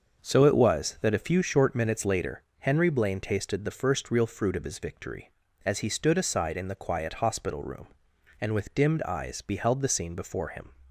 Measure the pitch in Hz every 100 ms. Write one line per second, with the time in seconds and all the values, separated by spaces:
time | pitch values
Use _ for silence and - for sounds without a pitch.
0 | _ _ - 131 143 120 117 78 - -
1 | 113 104 - 180 - 147 135 120 113 113
2 | 101 95 71 - _ _ - 147 175 135
3 | 104 95 - 101 - 95 104 - 131 135
4 | - 120 117 - 101 87 73 - 78 -
5 | 65 50 - _ _ _ 98 101 110 -
6 | 151 170 - 98 82 90 95 98 - 82
7 | 80 - 113 - 98 73 69 - - _
8 | _ _ _ - 107 107 - - 147 160
9 | - 87 65 - - 98 117 135 135 -
10 | 85 85 - 98 80 - - - -